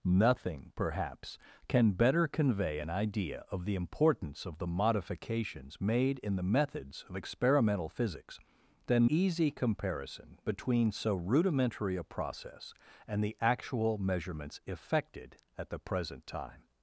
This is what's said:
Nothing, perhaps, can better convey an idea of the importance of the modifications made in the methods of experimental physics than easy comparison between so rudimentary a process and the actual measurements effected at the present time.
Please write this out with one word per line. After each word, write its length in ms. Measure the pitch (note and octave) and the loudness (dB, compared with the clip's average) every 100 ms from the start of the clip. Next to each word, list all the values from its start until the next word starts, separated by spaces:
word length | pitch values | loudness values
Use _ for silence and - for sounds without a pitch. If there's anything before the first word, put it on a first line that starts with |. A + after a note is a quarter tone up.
Nothing, 680 | F2+ F#2 A2+ B2+ - D2+ E2+ | 4 6 6 2 -2 -8 -12
perhaps, 640 | - F2+ D#2+ D2+ C#2 - - - - - | -4 -2 -2 -6 -6 -16 -16 -20 -20 0
can 240 | - A2+ | 4 4
better 360 | F#2+ A#2 D#3+ E3 | 6 4 4 0
convey 520 | - C#3+ G2 E2+ D2+ | 2 2 2 0 -2
an 100 | D#2 | -2
idea 560 | F2+ G#2+ G#2 E2+ B1+ - | -2 0 0 -2 -6 -8
of 140 | F#2+ | -6
the 100 | F2+ | -2
importance 720 | F#2+ F2 - D#3+ C3+ D2+ - F#2 | -2 -4 2 2 2 -6 -8 -10
of 100 | D#2+ | -6
the 80 | |
modifications 1120 | F2 F2 G#2+ A2 - F2+ - A#2 A2 - C2+ - | -4 0 2 0 -2 -10 -4 -4 -4 -8 -14 -4
made 380 | G2 A#2+ C3 C3+ | 0 2 0 -2
in 180 | G#2 F#2+ | -2 0
the 60 | |
methods 640 | F2+ B2 D3 - C2+ - - | 2 2 2 -4 -10 -14 -10
of 80 | |
experimental 720 | F#2 - - B2 C#3+ A2 G2+ D#2+ | -8 -8 0 2 4 4 2 -2
physics 520 | - A#2 D#2 - - _ _ _ _ - | -2 -4 -4 -14 -20 _ _ _ _ 0
than 180 | A#2+ A#2 | 4 6
easy 440 | D#3 F#3+ E3 D#3 | 6 2 2 0
comparison 880 | - A#2+ G#2 G2 D2 C#2 - D2+ F2+ - | 2 -2 0 -2 -4 -6 -12 -16 -8 -6
between 440 | G2+ - A#2+ A2+ | -4 2 4 4
so 240 | - A2+ | 2 0
rudimentary 840 | F#2+ F2 C3+ F#3 C#3 B2+ - G2+ F#2 | 0 2 2 4 2 0 0 -2 -2
a 60 | |
process 680 | E2 - C#2+ - - - - - - - - | -4 -6 -6 -6 -14 -14 -18 -20 -20 -20 -6
and 160 | G#2 | -2
the 140 | G#2+ - | -2 0
actual 560 | A#2 B2 - A#2+ A2 G#2+ | 0 0 -4 0 0 0
measurements 640 | F#2+ F#2 F2 D#2 D2 - - | 0 0 -2 -8 -8 -10 -10
effected 680 | F#2 - D#3 - - B1+ - _ - | -10 -2 -2 -2 -16 -16 -20 _ -12
at 100 | E2+ | -8
the 120 | D#2+ | -8
present 460 | - F#2 F2 C2 - | -4 -4 -4 -10 -10
time. 380 | D#2 C2 - _ _ | -10 -10 -16 _ _